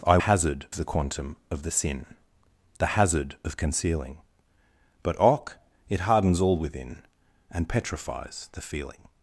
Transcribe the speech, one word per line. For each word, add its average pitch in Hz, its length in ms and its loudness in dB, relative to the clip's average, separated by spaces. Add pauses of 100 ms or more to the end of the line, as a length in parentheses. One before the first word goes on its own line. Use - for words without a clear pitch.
"I 87 120 8
hazard 82 580 2
the 90 100 -4
quantum 71 520 -4 (140)
of 73 120 -6
the 82 80 -6
sin, 69 340 -2 (760)
The 87 80 2
hazard 82 560 2
of - 140 -6
concealing; 76 640 -2 (800)
But 87 160 -2
och, 123 360 4 (340)
it 92 120 -2
hardens 95 400 4
all 92 160 4
within, 71 460 -8 (480)
And 85 160 -2
petrifies - 840 -6
the - 80 -14
feeling." - 480 -12 (140)